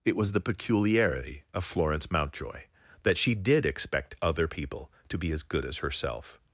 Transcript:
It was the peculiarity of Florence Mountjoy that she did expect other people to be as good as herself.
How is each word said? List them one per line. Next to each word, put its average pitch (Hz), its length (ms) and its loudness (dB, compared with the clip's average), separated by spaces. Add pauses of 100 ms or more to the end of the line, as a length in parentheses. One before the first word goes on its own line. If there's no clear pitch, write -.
It 113 120 2
was 101 160 0
the 101 100 2
peculiarity 104 1000 0 (100)
of 95 100 -4
Florence 78 460 0
Mountjoy 73 520 -2 (420)
that - 140 4
she 123 180 4
did 107 320 2
expect - 520 -2
other 82 280 2
people 69 440 -8 (200)
to - 80 -4
be 85 120 0
as 78 120 -2
good 69 240 -2
as 64 120 -6
herself. - 640 -6 (140)